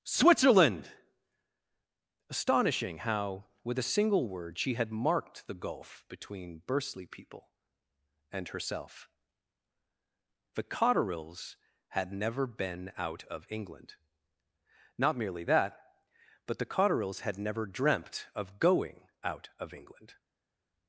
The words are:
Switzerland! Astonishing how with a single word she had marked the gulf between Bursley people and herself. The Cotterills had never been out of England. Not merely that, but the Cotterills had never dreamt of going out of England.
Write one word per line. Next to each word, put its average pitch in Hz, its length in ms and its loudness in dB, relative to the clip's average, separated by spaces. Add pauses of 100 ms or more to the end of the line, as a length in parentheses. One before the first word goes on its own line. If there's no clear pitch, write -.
Switzerland! 196 840 6 (1400)
Astonishing 147 720 0
how 101 460 -2 (180)
with 120 140 -2
a - 160 -4
single 208 340 2
word 87 300 -6
she 127 160 -2
had 113 180 -2
marked 131 540 -2
the 107 80 -8
gulf - 540 -10
between 87 560 -12
Bursley 127 420 -4
people - 460 -18 (800)
and 92 160 -6
herself. - 600 -8 (1500)
The - 80 -4
Cotterills 92 920 -2 (320)
had 95 240 -2
never 113 340 -2
been 92 500 -6
out 85 280 -6
of 82 260 -10
England. 90 460 -10 (1000)
Not 135 200 2
merely 95 280 -2
that, 113 360 2 (640)
but 117 120 -4
the 120 80 -2
Cotterills 135 540 0
had 101 160 -2
never 104 300 -4
dreamt 113 680 -2
of 101 240 -6
going 151 480 2 (160)
out 80 240 -4 (100)
of 85 160 -8
England. 78 400 -20 (760)